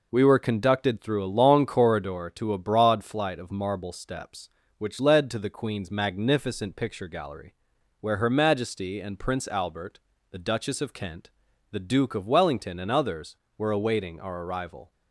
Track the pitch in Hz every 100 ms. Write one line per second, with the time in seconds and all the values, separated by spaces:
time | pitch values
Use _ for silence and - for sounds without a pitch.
0 | _ 120 135 135 - 113 127 131 135 107
1 | - 104 95 104 131 143 139 - 120 110
2 | 98 90 85 - 110 98 90 110 117 110
3 | - 107 98 85 90 98 101 98 87 -
4 | - 85 - - - _ _ _ 104 -
5 | 139 151 135 113 101 - 113 104 92 104
6 | 104 92 113 143 131 - 104 - 113 -
7 | 92 82 73 73 - _ _ _ _ _
8 | 107 101 117 135 156 139 120 - 92 101
9 | 98 98 - 131 - 101 90 82 95 _
10 | _ _ _ - 87 113 - 131 139 -
11 | 90 80 _ _ _ _ _ 104 92 131
12 | 131 107 98 151 185 120 - 87 92 135
13 | 127 80 76 _ _ - 107 104 110 110
14 | 90 82 95 87 85 90 87 76 - _
15 | _